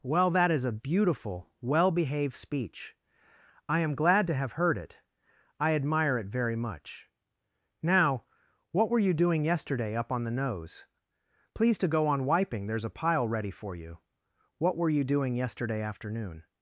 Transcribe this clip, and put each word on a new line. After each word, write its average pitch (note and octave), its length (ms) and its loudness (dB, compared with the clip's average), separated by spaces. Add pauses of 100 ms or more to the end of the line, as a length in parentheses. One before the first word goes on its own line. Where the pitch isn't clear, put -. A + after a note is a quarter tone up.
"Well, E3+ 280 2
that F3 180 4
is C#3 160 2
a B2 60 0
beautiful, C3 800 -2 (100)
well D#3 300 2
behaved D3 420 -2
speech! - 640 -8 (720)
I D#3+ 120 2
am D3+ 120 0
glad E3+ 340 4
to E3 60 0
have C3+ 200 -2
heard E3+ 220 2
it. E2+ 260 -10 (580)
I D#3 160 2
admire D3 420 2
it G#2+ 80 -4
very A#2 300 -2
much. A2+ 520 -8 (760)
Now, D#3+ 400 2 (480)
what G3+ 180 2
were A#3 100 4
you G3 140 4
doing E3 320 2
yesterday B2+ 500 -2
up A#2 160 -2
on A#2+ 120 -2
the A#2 80 -2
Nose? A#2 560 -4 (640)
Please A#3 260 2
to F3+ 100 2
go D#3 180 2
on C#3 200 0
wiping. C3+ 420 0
There's A2 160 -2
a G#2+ 100 -6
pile D#3+ 320 0
ready G#2+ 240 -2
for F#2+ 240 -10
you. E2 240 -12 (600)
What F3 180 0
were E3 140 0
you D3 120 2
doing C3+ 320 0
yesterday A#2 480 -4
afternoon?" G#2+ 600 -8 (180)